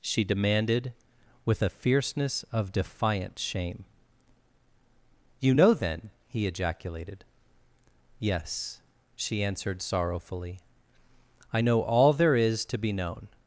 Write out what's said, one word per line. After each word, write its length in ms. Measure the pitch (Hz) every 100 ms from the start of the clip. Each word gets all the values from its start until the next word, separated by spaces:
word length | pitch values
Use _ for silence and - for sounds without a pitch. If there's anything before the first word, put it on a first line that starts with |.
she 220 | - -
demanded, 680 | 101 101 101 107 110 117 123 - _ _ _ _
with 160 | - 110
a 80 | 98
fierceness 760 | - 123 135 - - 139 - -
of 200 | 113 98
defiant 680 | 98 90 - 110 104 95 -
shame. 460 | - 95 87 95 - _ _ _ _ _ _ _ _ _ _ _ _ _ _ _
"You 140 | 131
know, 220 | 135 190
then?" 360 | 202 90 78 107 _ _
he 200 | 113 101
ejaculated. 800 | 90 87 82 92 82 90 98 - _ _ _ _ _ _ _ _ -
"Yes," 600 | 107 87 - - - - _ _ _
she 280 | - - 107
answered 380 | 101 92 - 92
sorrowfully, 760 | - 92 87 85 - 90 90 92 _ _ _ _ _ _ _ _ -
"I 100 | 113
know 220 | 117 117
all 320 | - 117 139
there 220 | 147 170 127
is 300 | 113 110 -
to 120 | 110
be 140 | 107
known. 360 | 98 87 - 101 _